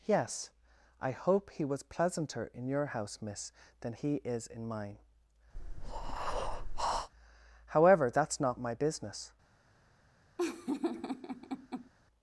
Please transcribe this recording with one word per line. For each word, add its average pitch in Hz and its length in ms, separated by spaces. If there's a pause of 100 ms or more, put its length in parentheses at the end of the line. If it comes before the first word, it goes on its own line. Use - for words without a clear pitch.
Yes." 170 460 (540)
I 131 60
hope 196 400
he - 160
was 139 160
pleasanter 170 720
in 123 140
your 143 180
house, 117 380
Miss, 104 280 (280)
than 117 140
he 147 240
is 120 300
in 113 200
mine. 104 320 (2750)
However, 160 440
that's 143 280
not 123 220
my 120 160
business. 143 580 (3000)